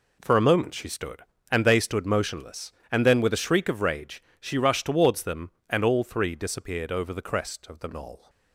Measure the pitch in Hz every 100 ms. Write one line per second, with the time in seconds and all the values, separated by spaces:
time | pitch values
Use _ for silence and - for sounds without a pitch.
0 | _ _ - 117 117 175 - - 80 -
1 | 73 - - _ _ 120 113 113 - 107
2 | 92 104 104 82 64 - - _ _ 117
3 | 123 123 110 104 - 180 180 110 98 73
4 | 73 - _ _ - 131 135 127 - 147
5 | 160 107 - 80 85 _ _ 107 110 123
6 | 120 117 95 80 95 - - 85 80 90
7 | 87 90 - 101 - - - 80 85 82
8 | 64 - _ _ _